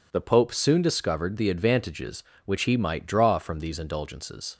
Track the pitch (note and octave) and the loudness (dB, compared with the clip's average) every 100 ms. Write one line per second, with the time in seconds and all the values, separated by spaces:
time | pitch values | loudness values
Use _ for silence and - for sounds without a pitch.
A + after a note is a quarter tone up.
0 | _ F2+ - A#2+ A#2 - - E3 E3 - | _ -6 4 4 4 0 2 4 2 -2
1 | - D#2+ F2 G#2+ G#2 F2 A2 B2+ - D2+ | -2 -2 -2 0 0 2 2 2 0 -8
2 | B1+ - _ _ - G2 - B2 F2 D#2+ | -10 -10 _ _ -4 -2 2 2 0 -2
3 | E2+ G2+ A2+ F2 - D#2+ E2 D#2+ D#2 D2+ | -2 4 4 2 -2 -6 -6 -6 -6 -6
4 | D2 C#2 - - - | -6 -12 -14 -14 -14